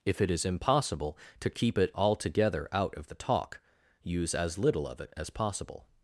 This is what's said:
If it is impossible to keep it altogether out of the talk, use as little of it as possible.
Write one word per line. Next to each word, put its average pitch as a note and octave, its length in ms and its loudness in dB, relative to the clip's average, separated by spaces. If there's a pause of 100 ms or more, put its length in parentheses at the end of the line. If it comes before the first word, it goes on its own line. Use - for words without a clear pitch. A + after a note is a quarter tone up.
If F#2+ 140 2
it F#2 120 4
is E2+ 140 0
impossible F#2 720 0 (220)
to - 100 -2
keep - 280 0
it F#2 160 4
altogether G2+ 800 2
out G2 240 -2
of D#2 120 -12
the - 60 -16
talk, - 460 -2 (420)
use F2 320 -2
as E2 240 -2
little E2 300 0
of B1 120 -12
it - 160 -12
as D2+ 140 -6
possible. - 600 -6 (140)